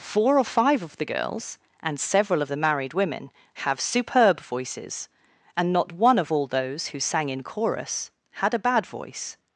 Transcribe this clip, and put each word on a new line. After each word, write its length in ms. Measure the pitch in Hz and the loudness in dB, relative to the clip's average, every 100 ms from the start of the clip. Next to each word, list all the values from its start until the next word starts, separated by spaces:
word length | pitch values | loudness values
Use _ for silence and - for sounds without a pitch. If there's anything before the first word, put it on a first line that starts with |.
Four 360 | - 208 226 277 | 0 2 4 4
or 60 | |
five 400 | 247 - 247 285 | 4 4 4 2
of 140 | 165 - | -2 -8
the 80 | |
girls, 560 | 151 107 62 226 - - _ _ | -4 -2 -2 -6 -10 -16 _ _
and 160 | 160 143 | -6 -6
several 420 | - 196 208 170 | 2 2 4 0
of 80 | 139 | 0
the 80 | |
married 380 | 143 156 147 135 | 0 0 0 -2
women, 380 | 151 190 - 135 _ _ | -2 -2 -2 -10 _ _
have 260 | - - 135 | -6 -4 -2
superb 580 | - 240 233 254 220 165 | 0 -2 2 6 6 4
voices; 720 | - 123 127 - - - - _ _ _ _ - | -4 -6 -6 -10 -10 -12 -14 _ _ _ _ 0
and 160 | 175 | 2
not 180 | 180 - | 2 0
one 280 | 170 233 233 | 4 4 4
of 120 | 151 | 2
all 160 | 151 135 | 0 0
those 420 | 135 131 147 - | -2 -2 -6 -8
who 100 | 139 | -6
sang 280 | - 165 147 | -2 -2 -2
in 140 | 131 | -4
chorus 680 | 127 - 214 131 135 - - _ _ | -8 -2 -2 -2 -6 -8 -8 _ _
had 200 | - 202 | -2 -2
a 60 | 233 | 0
bad 260 | 247 247 | 2 0
voice. 520 | 180 117 - - - - _ | -2 -12 -10 -12 -14 -16 _